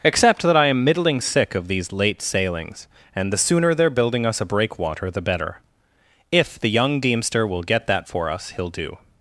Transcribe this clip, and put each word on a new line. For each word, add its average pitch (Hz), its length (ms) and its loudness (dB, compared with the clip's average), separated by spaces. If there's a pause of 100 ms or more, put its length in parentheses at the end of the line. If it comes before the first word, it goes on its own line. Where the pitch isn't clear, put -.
"Except 214 380 4
that 170 160 4
I 147 100 6
am 131 160 2
middling 160 380 0
sick - 360 -2
of 87 120 -4
these 92 240 -4
late 98 320 0
sailings, 87 640 -4 (280)
and 98 180 -2
the 104 40 0
sooner 170 380 2
they're 160 160 2
building 120 340 0
us 113 160 -2
a 104 40 -2
breakwater 92 680 -2
the 92 100 -6
better. 87 400 -4 (680)
If - 280 0
the 117 100 0
young 131 320 2
Deemster 117 480 0
will 87 140 -4
get 110 240 0
that 95 220 -2
for 82 220 -4
us, - 200 -8
he'll 90 180 -6
do." 82 300 -8 (220)